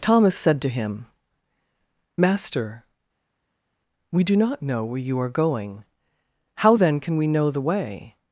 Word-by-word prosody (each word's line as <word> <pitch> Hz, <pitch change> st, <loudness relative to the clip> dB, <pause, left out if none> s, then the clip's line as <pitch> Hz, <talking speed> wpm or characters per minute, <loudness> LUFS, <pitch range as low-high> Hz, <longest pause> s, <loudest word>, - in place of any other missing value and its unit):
Thomas 220 Hz, -4 st, +5 dB
said 150 Hz, -4 st, +1 dB
to 135 Hz, -, 0 dB
him, 110 Hz, -2 st, -6 dB, 1.1 s
"Master, 135 Hz, -, -1 dB, 1.3 s
we 180 Hz, +1 st, +2 dB
do 200 Hz, -, +2 dB
not 225 Hz, +7 st, +1 dB
know 120 Hz, -5 st, -4 dB
where 120 Hz, +3 st, -6 dB
you 130 Hz, 0 st, -3 dB
are 125 Hz, -, -2 dB
going; 110 Hz, -9 st, -3 dB, 0.7 s
how 220 Hz, +1 st, +6 dB
then 175 Hz, -10 st, +4 dB
can 160 Hz, +3 st, -3 dB
we 155 Hz, -, 0 dB
know 150 Hz, -1 st, +1 dB
the 140 Hz, -1 st, -4 dB
way?" 135 Hz, -, -5 dB
145 Hz, 145 wpm, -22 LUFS, 120-180 Hz, 1.3 s, how